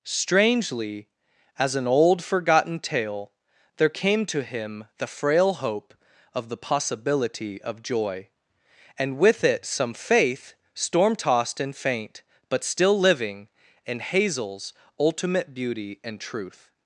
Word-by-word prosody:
Strangely 175 - +1 0.5
as 135 +1 +1
an 130 -2 -2
old 165 +8 +5
forgotten 165 -3 +3
tale, 105 -7 -4 0.5
there 155 - +5
came 200 +7 +1
to 150 -5 -2
him 110 -3 -8
the - - -5
frail 170 +7 +3
hope 105 - -6 0.4
of 120 -2 -6
the 120 - -7
possibility 130 -6 -2
of 115 -1 -9
joy. 105 -6 -4 0.7
And 135 0 -2
with 220 +9 +5
it - - +3
some 125 -4 -2
faith, 140 - +2 0.2
storm 200 +6 +2
tossed 120 - 0
and 140 -1 -4
faint, 125 -6 -4 0.3
but - - -1
still 195 +4 +3
living, 115 - +2 0.4
in 120 0 -5
Hazel's 155 - -1 0.3
ultimate 165 +1 0
beauty 115 -5 -6
and 110 -3 -9
truth. - - -10
135 Hz, 130 wpm, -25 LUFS, 110-175 Hz, 0.7 s, old